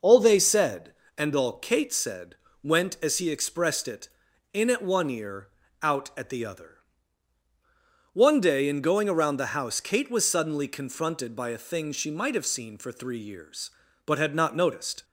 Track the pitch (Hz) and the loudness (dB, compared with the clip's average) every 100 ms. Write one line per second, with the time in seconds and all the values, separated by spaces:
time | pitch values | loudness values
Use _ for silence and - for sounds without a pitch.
0 | 180 240 220 202 - 208 156 92 - _ | 10 8 8 6 4 4 2 -2 -14 _
1 | _ - 151 143 123 - - 262 285 - | _ -4 0 2 0 -4 0 0 0 -4
2 | - 92 87 - _ _ 143 160 185 - | -4 -8 -14 -20 _ _ 0 2 2 -4
3 | 156 - 175 147 - 170 170 143 - 107 | -4 -2 -2 -4 -6 -2 -2 -2 -6 -10
4 | - _ _ _ _ 202 226 247 190 185 | -16 _ _ _ _ -2 0 0 0 0
5 | 156 117 104 98 98 _ _ _ 156 139 | 0 -4 -8 -12 -16 _ _ _ -2 -2
6 | 139 - 127 127 110 92 80 _ _ _ | -4 -12 -8 -6 -8 -10 -20 _ _ _
7 | _ _ _ _ _ _ _ _ _ _ | _ _ _ _ _ _ _ _ _ _
8 | _ 185 269 302 180 139 143 143 147 202 | _ 6 6 6 4 4 2 2 2 2
9 | 208 165 151 139 131 147 123 - - 208 | 2 2 0 0 -4 -4 -4 -6 -2 -2
10 | 285 240 - 170 160 147 143 - 135 - | 0 0 0 0 -2 -4 -4 -6 -10 -4
11 | 160 165 120 117 120 113 - 170 151 143 | -4 -4 -8 -6 -6 -8 -6 -6 -4 -6
12 | 151 156 262 233 - - 113 107 123 - | -6 -4 -4 -4 -4 -6 -8 -12 -12 -10
13 | 127 120 104 95 73 - - _ _ _ | -8 -8 -10 -14 -14 -14 -14 _ _ _
14 | - 143 151 151 160 139 175 - - - | -4 0 0 2 0 2 0 0 -10 -10
15 | _ | _